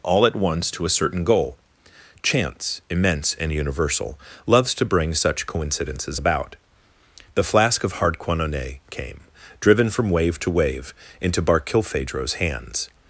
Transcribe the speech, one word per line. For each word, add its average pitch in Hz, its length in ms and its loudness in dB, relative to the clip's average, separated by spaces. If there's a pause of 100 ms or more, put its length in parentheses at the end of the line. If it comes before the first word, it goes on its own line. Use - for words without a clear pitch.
All 95 220 4
at 113 100 0
once 85 360 0
to - 140 -6
a 80 40 -2
certain 87 340 0
goal 78 340 2 (640)
Chance, - 680 -4
immense 85 460 0
and 80 160 -6
universal, 71 680 -2 (260)
loves 127 300 4
to - 100 0
bring 82 280 0
such - 340 0
coincidences 76 720 -6
about 73 400 -2 (800)
the 101 100 2
flask 113 400 2
of 95 100 -4
Hardquanonne 78 880 -2 (100)
came, - 300 -12 (400)
driven 107 300 6
from 107 200 0
wave 85 300 2
to - 100 0
wave, 69 440 0 (260)
into 90 220 0
Barkilphedro's 78 920 0
hands. 60 540 -6 (220)